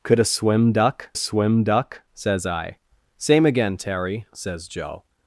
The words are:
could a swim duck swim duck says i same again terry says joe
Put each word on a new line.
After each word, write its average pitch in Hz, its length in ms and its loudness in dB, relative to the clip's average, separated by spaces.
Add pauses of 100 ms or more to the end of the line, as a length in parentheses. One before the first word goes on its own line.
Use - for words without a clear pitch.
could 117 160 4
a 113 60 2
swim 110 460 2
duck 110 440 0
swim 107 480 0
duck 107 380 -2 (120)
says 95 320 -2
i 85 320 -6 (400)
same 156 280 4
again 117 320 2
terry 95 560 -6
says 85 340 -10
joe 76 360 -10 (240)